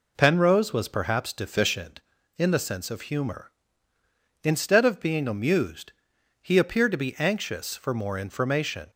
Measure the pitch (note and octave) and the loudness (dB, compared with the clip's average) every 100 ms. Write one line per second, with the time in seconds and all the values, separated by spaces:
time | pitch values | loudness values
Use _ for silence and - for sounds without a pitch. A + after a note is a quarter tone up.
0 | _ - C#3 F3 F3 F#3+ G#3+ A#2+ G2+ G#2 | _ 4 4 6 6 4 2 -2 -2 -4
1 | F#2 A#2 - - G2+ - G#2 - D#2 - | 0 -2 -4 -8 -2 0 0 0 -8 -18
2 | _ _ _ - F3 E3 - F#2+ - A2+ | _ _ _ -2 0 0 -2 -8 -6 -10
3 | - D3 C3+ D#2 - _ _ _ _ _ | -6 -4 -4 -8 -14 _ _ _ _ _
4 | _ _ _ _ D#3 D#3 - G3+ B3 G3+ | _ _ _ _ -2 -2 4 4 4 0
5 | D#3+ D#3+ C3 G2+ B2+ F#3 F#2+ D#2 - _ | -4 -2 -2 -2 0 0 0 -6 -20 _
6 | _ _ _ _ - F3+ F3+ A3+ A#3 E3+ | _ _ _ _ 2 2 4 2 0 0
7 | C3 - D#3+ G#3+ - E2+ - - - A#2 | -4 0 -2 0 -6 -8 -8 -8 -4 -2
8 | G2+ G2 G2 - B2+ C#3+ D3 F#2 D#2 | -2 -4 -6 -4 -2 -2 -4 -8 -14